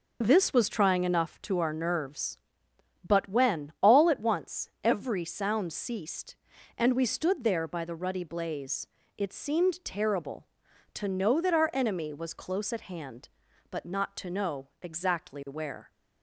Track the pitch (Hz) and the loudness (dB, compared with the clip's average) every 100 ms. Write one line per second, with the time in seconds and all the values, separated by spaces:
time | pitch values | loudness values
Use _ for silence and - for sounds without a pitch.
0 | _ _ 202 330 - 262 208 - 196 180 | _ _ 4 4 6 2 2 2 2 4
1 | 180 180 165 - - 180 160 156 170 170 | 2 0 0 -6 -4 0 0 -2 -2 -2
2 | 139 147 - - _ _ _ _ _ _ | -4 -6 -8 -10 _ _ _ _ _ _
3 | 170 202 - 202 254 160 147 - 202 262 | 2 2 4 2 2 0 -6 4 8 8
4 | 339 277 220 175 - - - _ 226 214 | 6 2 0 -2 -4 -12 -12 _ 0 0
5 | 254 190 165 - 202 220 180 - - 233 | -2 -4 -4 -4 -2 -2 -4 -6 -6 -8
6 | 156 - - - _ - - - 247 247 | -8 -12 -14 -20 _ -20 -20 0 2 2
7 | 254 - 330 349 220 175 160 170 165 165 | 0 2 0 2 2 0 -2 -4 -4 -4
8 | 180 185 165 170 165 147 135 - - _ | -4 -4 -4 -4 -4 -4 -6 -8 -10 _
9 | _ - 196 - - 311 370 - - 202 | _ -6 -6 -4 -2 2 2 0 -8 -2
10 | 214 190 151 - _ _ _ _ _ - | 0 0 -4 -12 _ _ _ _ _ -4
11 | 202 190 190 294 359 330 311 269 240 185 | -2 2 4 4 4 2 2 2 0 0
12 | 151 147 165 - - 185 208 233 - 175 | -4 -6 -8 -8 -4 -4 -2 -6 -6 -8
13 | 139 120 - _ _ _ _ 175 170 196 | -8 -10 -18 _ _ _ _ -8 -4 -4
14 | 196 - 180 185 190 139 139 _ 175 160 | -4 -6 -6 -2 -2 -2 -8 _ -12 -2
15 | 185 170 - 143 139 143 151 110 110 _ | 0 -2 -4 -10 -8 -6 -6 -8 -14 _
16 | _ _ | _ _